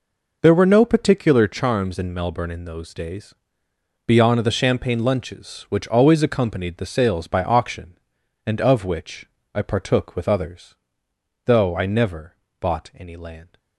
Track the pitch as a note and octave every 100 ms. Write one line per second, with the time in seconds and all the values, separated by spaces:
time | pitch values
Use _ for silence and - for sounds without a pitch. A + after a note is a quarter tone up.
0 | _ _ _ _ D#3+ E3 F#3 G#3 A#3 A3+
1 | - F#3+ - B2+ G#2+ - C3 G#2+ F#2+ F2+
2 | F#2 F2 F2 E2+ E2+ E2+ E2+ E2 E2 -
3 | E2 F#2+ - _ _ _ _ _ _ _
4 | - A#2 A2+ A#2 A2 - B2+ B2+ B2+ A#2
5 | A#2 C3 - - - - - G2+ - A2+
6 | C#3+ D#3+ D3+ - A#2 F#2+ F2 E2+ F#2 -
7 | A#2+ E2+ - F#2+ F2+ A#2+ A#2+ - E2 _
8 | _ _ _ _ - G#2+ A2+ C3 F#2+ E2
9 | - - - _ _ G#2 - G2 - B2+
10 | - - - G2+ D#2+ F2+ - _ _ _
11 | _ _ _ _ - A#2 F#2 F2 F#2+ G#2+
12 | A2+ E2 D#2 _ _ _ F#2 E2 - -
13 | F2+ E2+ E2 E2 E2+ _ _